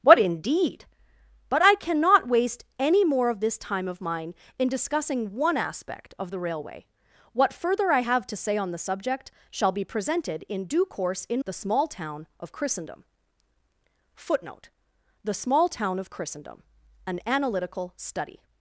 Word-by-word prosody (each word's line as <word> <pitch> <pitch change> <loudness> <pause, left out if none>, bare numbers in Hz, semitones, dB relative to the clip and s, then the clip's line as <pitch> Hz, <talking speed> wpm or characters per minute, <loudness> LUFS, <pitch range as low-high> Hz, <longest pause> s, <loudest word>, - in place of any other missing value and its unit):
what 325 +7 +12
indeed! 225 - +1 0.6
But - - +3
I 400 +1 +11
cannot 345 -1 +5
waste 240 0 +1 0.2
any 345 +9 +5
more 260 -6 +3
of 235 -4 -3
this 220 +1 0
time 190 -4 -4
of 180 0 -8
mine 165 -1 -5 0.2
in 255 0 +2
discussing 265 -4 -2
one 315 +9 +2
aspect - - -6
of 195 -2 -7
the 190 - -5
railway; 165 -4 -6 0.5
what 270 +3 +3
further 380 +1 +1
I 265 - +5
have 245 -2 +1
to 210 - -7
say 210 +1 -1
on 195 -3 -2
the 170 - -7
subject 205 +10 -4 0.2
shall 195 -3 +1
be 200 +1 -3
presented 230 - -3
in 190 -2 -5
due 350 - +2
course 185 - -4
in 245 +3 -2
The 190 - -6
Small 220 - 0
Town 155 - -10
of 170 - -12
Christendom 205 - -5 1.1
Footnote: - - -5 0.5
The 210 -1 -2
Small 290 - +3
Town 195 - -3
of 190 0 -8
Christendom: 150 -4 -10 0.5
an 180 -1 -4
Analytical 185 -9 -1
Study. - - -8
220 Hz, 160 wpm, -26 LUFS, 185-285 Hz, 1.1 s, what